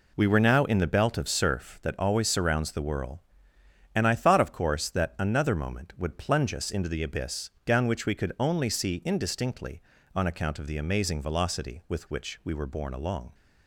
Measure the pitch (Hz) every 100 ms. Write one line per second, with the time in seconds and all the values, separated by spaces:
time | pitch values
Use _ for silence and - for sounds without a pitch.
0 | _ - 101 107 113 131 143 104 80 101
1 | 113 - 73 - 85 64 - - 82 -
2 | 98 110 110 - 85 78 78 - 73 71
3 | 64 76 _ _ _ _ _ _ _ 110
4 | 113 117 165 185 - - 82 76 - 90
5 | 82 - 95 123 147 90 65 62 - -
6 | 87 - - 147 127 71 - 101 85 82
7 | 76 73 64 - - _ - 120 120 113
8 | - 104 95 - 139 170 123 - 101 85
9 | 160 190 - - 127 - 64 80 _ _
10 | _ 95 92 82 78 76 76 76 76 101
11 | 90 78 73 80 87 - 73 64 _ 82
12 | - 71 - - 90 76 71 78 71 64
13 | 80 90 62 _ _ _